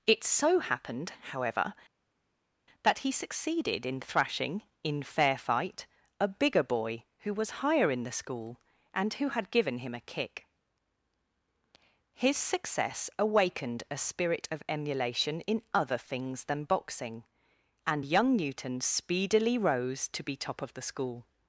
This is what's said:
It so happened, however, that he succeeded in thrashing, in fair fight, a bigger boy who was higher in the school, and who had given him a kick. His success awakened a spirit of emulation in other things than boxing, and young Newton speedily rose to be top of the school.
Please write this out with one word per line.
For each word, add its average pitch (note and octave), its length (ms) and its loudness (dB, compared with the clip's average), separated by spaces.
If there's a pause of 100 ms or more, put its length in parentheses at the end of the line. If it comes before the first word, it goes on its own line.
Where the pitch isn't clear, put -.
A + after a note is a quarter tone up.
It A3 160 4
so E4+ 360 4
happened, B2+ 520 -4 (180)
however, B2 440 0 (1080)
that G#3+ 180 4
he C4 120 -2
succeeded - 760 -4
in C3 140 -4
thrashing, C#3 640 -2 (180)
in D3 220 -2
fair C3+ 340 2
fight, C3 480 -2 (340)
a G3+ 60 2
bigger G3 380 2
boy A2+ 400 -2 (160)
who G#3 120 -4
was G#3+ 300 -4
higher C#4 300 4
in B2 120 -2
the A#2+ 80 -6
school, A#2+ 480 -8 (340)
and G3+ 200 0
who C#4+ 160 -2
had A3+ 220 -2
given D#3+ 260 2
him A#2+ 160 -6
a A#2+ 60 -8
kick. - 460 -8 (1700)
His C4+ 240 2
success - 840 -2
awakened F#3 720 2
a C#3+ 80 -4
spirit - 520 -2
of D#3 180 -6
emulation D3 760 -2
in A3 200 0 (100)
other C#3 260 2
things C3 480 -6
than D3 200 -2
boxing, A#2 580 -2 (640)
and D3 180 0
young G#3 340 4
Newton C3+ 440 -2
speedily G#3+ 800 2
rose C3 500 2
to - 160 -8
be C#3 120 -4
top - 260 -6
of C3+ 120 -8
the B2+ 80 -8
school. B2 440 -6 (220)